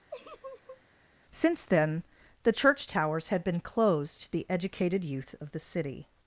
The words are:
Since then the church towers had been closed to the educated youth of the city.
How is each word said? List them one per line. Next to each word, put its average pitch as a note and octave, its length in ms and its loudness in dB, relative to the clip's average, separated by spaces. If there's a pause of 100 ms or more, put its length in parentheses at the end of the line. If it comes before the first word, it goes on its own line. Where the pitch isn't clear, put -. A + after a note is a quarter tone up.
(1300)
Since E4 320 2
then D#3 400 2 (400)
the A3+ 80 6
church C4+ 340 4
towers D#3 420 0
had F3+ 160 0
been F3 160 0
closed E3+ 640 0
to - 100 -10
the E3+ 160 -2
educated F#3 560 0
youth C3+ 360 -6
of D3 120 -12
the D#3 80 -8
city. D3+ 480 -6 (180)